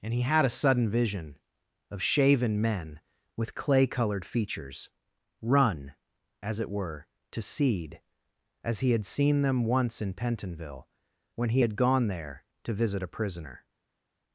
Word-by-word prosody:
And 110 +2 -4
he 120 - 0
had 155 +4 +4
a 125 - 0
sudden 125 -5 +3
vision 100 -10 -2 0.5
of 100 -2 -8
shaven 125 -5 +4
men 90 -9 -2 0.4
with 115 0 -4
clay 135 -2 +4
coloured 105 -7 -2
features, 80 - -5 0.5
run, 115 - +2 0.5
as 105 +2 -4
it 115 - -3
were, 90 -7 -6 0.2
to 115 - -5
seed, 105 - -1 0.6
as 115 -2 -1
he 130 -2 +2
had 115 -3 +1
seen 145 +6 +3
them 130 -4 +2
once 120 -1 +1
in 100 -3 -3
Pentonville, 90 - -6 0.5
when 120 0 -1
he 130 +4 +3
had 115 -5 +2
gone 130 -1 +3
there 80 -8 -7 0.2
to 115 - -4
visit 100 -3 -1
a 90 - -5
prisoner. 85 - -6
110 Hz, 150 wpm, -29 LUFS, 95-125 Hz, 0.6 s, had